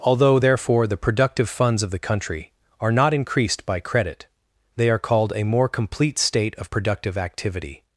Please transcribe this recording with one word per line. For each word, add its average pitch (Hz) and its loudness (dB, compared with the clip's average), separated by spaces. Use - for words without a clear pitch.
Although, 131 6
therefore, 123 2
the 104 -2
productive 123 0
funds 117 0
of 95 -6
the 90 -6
country 90 -6
are 113 0
not 135 4
increased 135 -2
by 92 -4
credit, - -4
they 117 2
are 113 2
called 110 0
a 107 -2
more 120 2
complete 131 -2
state 110 -2
of - -12
productive 98 -2
activity. 90 -6